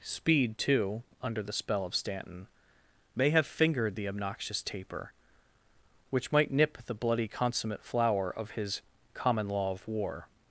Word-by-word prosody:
Speed, 130 -9 +2
too, 115 -5 +2 0.2
under 115 -4 -3
the 105 +1 -8
spell 100 -2 0
of 90 - -5
Stanton, 95 -1 -4 0.7
may 130 +4 +5
have 160 0 +6
fingered 130 -13 +2
the 105 -2 -4
obnoxious 100 +1 -3
taper, 95 -2 -7 1.0
which 130 -1 -1
might 150 -1 +5
nip 150 +1 +4
the 120 - -3
bloody 115 0 0
consummate 110 -2 -1
flower 105 -6 +1
of 110 0 -6
his 100 -3 -3 0.3
"common 115 -5 +1
law 100 -1 0
of 95 - -14
war." 110 -2 -4
110 Hz, 150 wpm, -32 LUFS, 100-125 Hz, 1.0 s, have